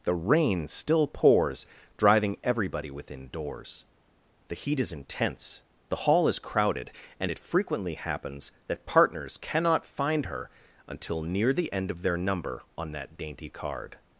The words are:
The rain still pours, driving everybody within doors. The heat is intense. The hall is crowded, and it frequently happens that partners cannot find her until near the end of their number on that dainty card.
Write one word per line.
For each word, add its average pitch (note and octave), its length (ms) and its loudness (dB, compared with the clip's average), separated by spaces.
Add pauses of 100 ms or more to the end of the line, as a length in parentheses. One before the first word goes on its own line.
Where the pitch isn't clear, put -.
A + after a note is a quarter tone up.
The F#2 120 2
rain F#2+ 520 2
still D#3 400 2
pours, F2 600 4 (300)
driving G#2 460 6
everybody E2 460 -2
within C#2 400 -12
doors. C2+ 560 -8 (600)
The F2 80 -6
heat C#3+ 240 -2
is F#2+ 120 -2
intense. - 720 -4 (260)
The - 180 0
hall D#3+ 220 6
is - 120 0
crowded, F#2 520 0 (280)
and F2+ 120 0
it D#2+ 100 -4
frequently A#2+ 560 0
happens C#2+ 560 -6 (160)
that - 200 -4
partners D#2+ 520 2
cannot E3 480 0
find D3 400 -2
her B1+ 240 -8 (380)
until - 340 -4
near G2 300 2
the D#3+ 200 -2
end F#2+ 180 -2
of F2 120 -6
their F2+ 160 2
number F2 460 -2 (120)
on D#2+ 160 -6
that D2 240 -10
dainty D2+ 340 -10
card. B1+ 480 -8 (220)